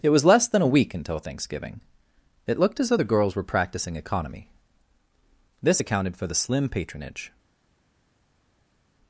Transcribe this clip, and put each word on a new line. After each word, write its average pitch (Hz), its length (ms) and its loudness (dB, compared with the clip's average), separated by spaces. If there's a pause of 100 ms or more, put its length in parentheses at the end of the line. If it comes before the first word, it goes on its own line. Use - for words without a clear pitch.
It 151 80 4
was 147 160 4
less 214 220 6
than 208 140 2
a 135 120 4
week 139 220 2
until 78 240 -6
Thanksgiving. - 640 -10 (680)
It 113 120 -2
looked 196 200 0
as 254 100 -2
though 240 80 2
the 165 100 0
girls 104 300 2
were 95 80 -2
practicing 90 540 -2
economy. 78 520 -6 (1120)
This 165 200 2
accounted 95 380 -2
for 98 100 -6
the 80 80 -6
slim 135 340 -2
patronage. - 640 -8 (1800)